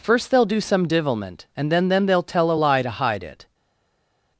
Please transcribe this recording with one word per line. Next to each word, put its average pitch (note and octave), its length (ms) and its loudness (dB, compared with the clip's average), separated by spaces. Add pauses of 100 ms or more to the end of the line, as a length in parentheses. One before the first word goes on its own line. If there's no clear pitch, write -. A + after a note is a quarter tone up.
First A#3 300 0
they'll B3 160 4
do G#3+ 140 -2
some F#3 260 0
divilment, B2+ 580 -2 (100)
and D3 160 -4
then F3+ 200 2
then G3 160 2
they'll F3+ 260 0
tell E3 180 2
a E3 60 0
lie C#3+ 280 2
to A#2+ 80 -4
hide G#2+ 340 -4
it. - 240 -18 (920)